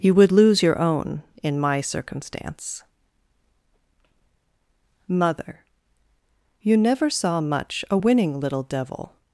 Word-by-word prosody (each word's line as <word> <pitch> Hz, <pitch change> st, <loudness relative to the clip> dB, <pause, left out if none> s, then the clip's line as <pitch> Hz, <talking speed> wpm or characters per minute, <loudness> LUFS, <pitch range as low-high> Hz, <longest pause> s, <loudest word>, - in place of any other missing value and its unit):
You 190 Hz, -1 st, +5 dB
would 200 Hz, -1 st, +8 dB
lose 210 Hz, 0 st, +6 dB
your 165 Hz, -3 st, +3 dB
own, 160 Hz, -3 st, -2 dB, 0.2 s
in 145 Hz, -2 st, -2 dB
my 145 Hz, -1 st, 0 dB
circumstance. 140 Hz, -, -8 dB, 2.3 s
Mother, 175 Hz, -3 st, -2 dB, 1.0 s
you 220 Hz, 0 st, +2 dB
never 255 Hz, +7 st, +2 dB
saw 175 Hz, -, -1 dB
much 150 Hz, -2 st, -4 dB
a 195 Hz, -, +3 dB
winning 195 Hz, -, +2 dB
little 135 Hz, -1 st, -4 dB
devil. 130 Hz, -1 st, -9 dB
170 Hz, 110 wpm, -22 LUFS, 145-210 Hz, 2.3 s, would